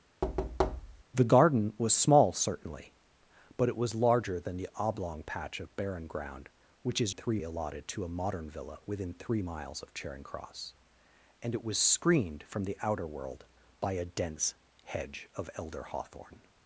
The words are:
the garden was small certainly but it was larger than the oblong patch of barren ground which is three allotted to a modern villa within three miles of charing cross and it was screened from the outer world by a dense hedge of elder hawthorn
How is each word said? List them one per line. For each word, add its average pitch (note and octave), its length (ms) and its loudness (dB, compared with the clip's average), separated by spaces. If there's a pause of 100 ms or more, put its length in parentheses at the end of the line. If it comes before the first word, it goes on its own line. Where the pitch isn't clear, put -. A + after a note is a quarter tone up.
(1160)
the B2 180 8
garden B2+ 460 8
was A2+ 160 4
small C#3 380 8
certainly - 600 -4 (640)
but A#2+ 120 4
it G#2 80 -2
was A2+ 180 -2
larger A2+ 460 4
than F2+ 160 -6
the F#2 180 -6
oblong F#2+ 480 -2
patch - 380 -8
of - 160 -12
barren F#2 320 -6
ground D2 400 -10 (340)
which B2 180 -2
is G2+ 140 0
three A2 300 -4
allotted D#2 460 -6
to G2+ 160 -6
a E2+ 140 -6
modern F2+ 300 -4
villa D2 380 -12
within F#2+ 280 -6
three A2 280 -2
miles D#2 400 -8
of - 120 -18
charing C#2 280 -10
cross - 540 -12 (680)
and A#2 140 -4
it A2 80 -6
was A2 160 -2
screened G#2+ 640 2
from G2 220 -4
the G2 180 -6
outer G2+ 240 0
world C2+ 380 -10 (340)
by G2 140 -2
a F2 120 -2
dense E2+ 480 -4 (300)
hedge - 500 -8
of - 220 -6
elder D#2 260 -8
hawthorn - 600 -12 (240)